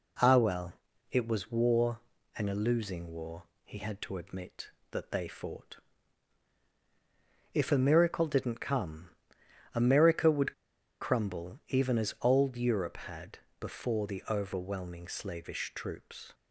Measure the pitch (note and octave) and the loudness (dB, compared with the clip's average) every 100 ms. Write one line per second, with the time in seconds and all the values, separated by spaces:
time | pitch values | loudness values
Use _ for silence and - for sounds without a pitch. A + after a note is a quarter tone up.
0 | _ - B2+ C3 A2 F2+ F2 - _ _ | _ 2 6 8 6 0 -4 -10 _ _
1 | _ B2+ A2+ A2 - A#2 A#2+ A#2 A#2+ A2+ | _ -2 0 -2 -2 0 2 4 2 -2
2 | _ _ _ - G2+ G2+ A2 A#2+ G2+ F2 | _ _ _ -4 -2 0 0 0 -2 -6
3 | E2+ E2 D#2+ E2 - _ - G#2+ G#2+ G2+ | -6 -8 -8 -10 -14 _ -14 -8 -8 -8
4 | - F#2+ - F#2+ F2+ - - _ _ F#2+ | -6 -8 -6 -10 -10 -14 -18 _ _ -8
5 | - F#2+ F2 - E2+ D#2+ _ - _ _ | -4 -6 -6 -8 -8 -8 _ -20 _ _
6 | _ _ _ _ _ _ _ _ _ _ | _ _ _ _ _ _ _ _ _ _
7 | _ _ _ _ _ - C3+ C3+ C3 D#3+ | _ _ _ _ _ -2 2 4 6 6
8 | E3+ - D#3+ C#3 A#2+ A2+ - C#3 F2 D#2+ | 4 2 2 2 0 -4 -2 -2 -2 -8
9 | F2 _ _ _ _ - - A#2 A#2+ C#3 | -14 _ _ _ _ -20 -8 0 4 6
10 | E3 D#3+ D#3+ D3 C#3 - _ _ _ _ | 6 6 4 4 0 -4 _ _ _ _
11 | - B2 G2+ F2 F2 A2+ _ C3 C3 A#2+ | 0 0 0 -4 -8 -12 _ 0 2 0
12 | G#2+ - B2 C3+ C#3 A#2+ B2 G#2 E2+ - | -2 0 2 4 2 0 0 0 -2 -6
13 | - E2 D#2+ - _ _ - - B2 A2 | -10 -10 -12 -18 _ _ -10 -6 -4 -2
14 | G2+ G2 - G#2+ G2 F#2+ F#2 F#2+ F2+ F2 | -2 -6 -2 -2 -2 -4 -4 -4 -6 -8
15 | F2 - G2 E2+ E2+ E2 - - G#2 E2 | -10 -8 -6 -8 -8 -8 -8 -6 -6 -8
16 | _ - - - _ | _ -18 -18 -20 _